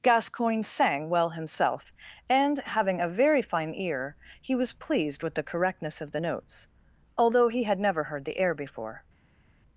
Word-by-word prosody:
Gascoigne 230 Hz, -2 st, +3 dB
sang 155 Hz, -5 st, +2 dB
well 170 Hz, -1 st, +3 dB
himself, 160 Hz, -1 st, -1 dB, 0.3 s
and 280 Hz, +3 st, +4 dB
having 210 Hz, -8 st, -1 dB
a 175 Hz, -, +1 dB
very 265 Hz, -, +4 dB
fine 160 Hz, -4 st, -3 dB
ear, 145 Hz, -7 st, -4 dB, 0.3 s
he 265 Hz, -, -2 dB
was 255 Hz, -1 st, 0 dB
pleased 150 Hz, -, -2 dB
with 165 Hz, -1 st, -5 dB
the 155 Hz, -, -1 dB
correctness 170 Hz, -3 st, -2 dB
of 150 Hz, -1 st, -10 dB
the 150 Hz, -, -3 dB
notes, 165 Hz, +1 st, -4 dB, 0.5 s
although 240 Hz, 0 st, +5 dB
he 245 Hz, +1 st, -1 dB
had 205 Hz, -3 st, 0 dB
never 195 Hz, -7 st, +1 dB
heard 145 Hz, -2 st, -8 dB
the 155 Hz, -, -6 dB
air 185 Hz, -3 st, +2 dB
before. 135 Hz, -7 st, -11 dB
180 Hz, 165 wpm, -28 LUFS, 155-235 Hz, 0.5 s, although